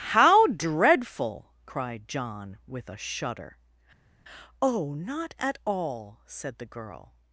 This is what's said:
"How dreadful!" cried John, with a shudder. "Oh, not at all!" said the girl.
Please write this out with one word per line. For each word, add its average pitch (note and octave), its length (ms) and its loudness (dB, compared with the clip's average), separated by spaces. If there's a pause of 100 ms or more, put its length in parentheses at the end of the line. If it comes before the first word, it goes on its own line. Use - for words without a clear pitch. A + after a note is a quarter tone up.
(140)
"How F#4 320 8
dreadful!" E3 1040 0 (140)
cried A#2+ 400 -6
John, G#2 580 -8
with B2+ 240 -12
a F#2+ 80 -12
shudder. - 600 -8 (1000)
"Oh, F#3+ 360 0
not C#4 420 -8
at C4+ 260 -4
all!" C3+ 640 -4
said - 320 -10
the A#2+ 80 -12
girl. G#2+ 480 -14 (180)